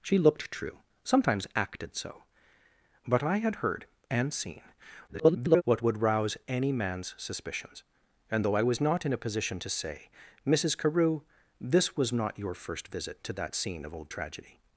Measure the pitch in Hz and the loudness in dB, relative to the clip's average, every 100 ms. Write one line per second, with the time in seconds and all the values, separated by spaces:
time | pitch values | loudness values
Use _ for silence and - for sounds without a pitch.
0 | - 196 151 - - - 82 - _ _ | 2 6 6 4 -10 -8 -10 -12 _ _
1 | - 269 185 104 - - 98 - - - | 2 4 4 0 -2 -2 -4 -6 -10 -10
2 | - - _ _ _ _ _ _ _ _ | -12 -14 _ _ _ _ _ _ _ _
3 | - 120 147 208 226 208 107 - - _ | 0 2 2 0 -2 -2 -4 -4 -12 _
4 | _ 120 135 - 98 - - _ - - | _ -2 -2 -4 -10 -12 -20 _ -20 -20
5 | - - 160 175 123 - - 113 117 107 | -14 4 4 4 4 4 6 2 2 2
6 | 110 110 107 - - 127 139 131 95 92 | 2 2 0 -4 -6 -2 0 0 -2 -4
7 | 90 - - - - - - - _ _ | -8 -12 -10 -8 -8 -8 -10 -20 _ _
8 | _ _ _ 110 104 104 120 117 147 170 | _ _ _ 0 2 4 2 2 2 0
9 | 147 123 117 107 - 92 95 - 80 73 | 0 -2 -2 -2 -4 -6 -6 -6 -6 -10
10 | - - - _ 135 151 160 - 151 170 | -16 -20 -20 _ 2 2 2 0 0 4
11 | 160 156 _ _ _ _ 127 170 - - | 2 0 _ _ _ _ 2 2 2 0
12 | 120 120 107 - 101 90 - 82 - 92 | 0 2 -2 -4 -6 -6 -8 -10 -8 -8
13 | - - - 92 78 - - 85 73 82 | -8 -10 -10 -6 -6 -6 -6 -6 -8 -10
14 | 76 - 78 - - _ _ | -10 -8 -8 -10 -18 _ _